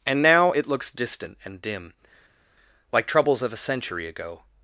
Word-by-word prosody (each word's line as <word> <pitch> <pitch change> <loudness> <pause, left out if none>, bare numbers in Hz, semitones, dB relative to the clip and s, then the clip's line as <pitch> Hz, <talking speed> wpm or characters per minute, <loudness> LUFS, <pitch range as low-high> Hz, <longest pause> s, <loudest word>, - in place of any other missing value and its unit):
And 135 +1 +1
now 170 +3 +7
it 150 -3 -1
looks 140 -2 -4
distant 120 -1 -7
and 95 -1 -16
dim, 95 -6 -9 1.0
like - - +2
troubles 145 -4 +2
of 125 -2 -3
a 115 - -11
century 110 -11 -5
ago. 85 +1 -13
125 Hz, 170 wpm, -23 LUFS, 95-145 Hz, 1.0 s, now